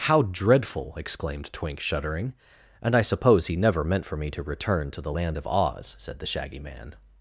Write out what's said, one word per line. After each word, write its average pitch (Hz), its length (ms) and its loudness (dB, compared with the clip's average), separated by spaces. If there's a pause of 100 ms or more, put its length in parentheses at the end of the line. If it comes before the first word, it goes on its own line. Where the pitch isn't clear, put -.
"How 156 180 6
dreadful!" 98 720 2
exclaimed 73 560 -4
Twink, 73 260 -6
shuddering. 78 540 -2 (480)
"And 120 140 2
I 117 80 6
suppose 101 420 6
he 82 100 -2
never 87 280 4
meant 90 200 0
for - 140 -8
me 76 140 -4
to - 100 -6
return 76 480 -2
to - 120 -10
the 69 120 -4
Land 80 280 -2
of 76 100 -8
Oz," - 500 0
said - 220 -12
the - 80 -8
Shaggy - 320 -6
Man. - 340 -12 (280)